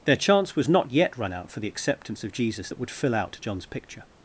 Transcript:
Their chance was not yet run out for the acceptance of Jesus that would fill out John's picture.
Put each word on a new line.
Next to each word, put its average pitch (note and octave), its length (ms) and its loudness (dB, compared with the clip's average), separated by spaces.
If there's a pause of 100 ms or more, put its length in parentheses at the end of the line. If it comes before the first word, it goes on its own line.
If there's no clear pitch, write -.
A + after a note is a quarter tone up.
Their C#3+ 100 6
chance G3 400 4
was B2+ 120 2
not E3 240 4
yet D3 260 2
run G2+ 160 -4
out F2+ 180 -10
for - 80 -8
the G#2+ 80 -4
acceptance - 560 -4
of G#2+ 80 -6
Jesus A2 400 -2
that - 100 -10
would B2 140 -6
fill B2+ 240 0
out F#2+ 240 -2
John's G2 260 -6
picture. - 400 -12 (180)